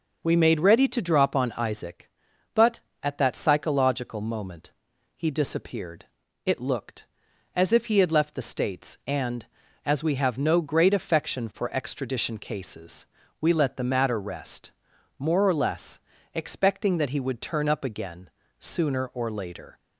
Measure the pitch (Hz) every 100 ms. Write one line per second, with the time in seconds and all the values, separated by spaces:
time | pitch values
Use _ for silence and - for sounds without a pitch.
0 | _ _ 165 170 160 156 180 233 269 -
1 | 170 156 139 139 123 - 117 107 85 -
2 | - _ _ _ _ - 233 233 _ _
3 | 143 - 131 - - 151 165 139 131 123
4 | - 107 110 113 95 85 - _ _ _
5 | _ _ 160 143 139 - - 120 90 87
6 | - _ _ _ - - 127 120 - -
7 | - _ _ _ _ - 185 233 - 208
8 | 180 156 147 - - - 113 92 - -
9 | - 143 123 120 - _ _ _ 139 147
10 | 160 135 135 113 147 170 151 160 180 190
11 | - 156 - - 113 - 123 131 - -
12 | 123 127 - 110 - 104 92 82 85 -
13 | - _ _ _ 160 165 135 - 123 131
14 | 131 113 98 85 - - - _ _ _
15 | _ _ 147 175 202 160 113 87 - -
16 | _ _ _ 156 - - 190 - 202 175
17 | 143 143 127 123 - 156 151 151 131 107
18 | 95 85 90 _ _ _ - - 156 131
19 | 131 127 117 107 90 87 73 - _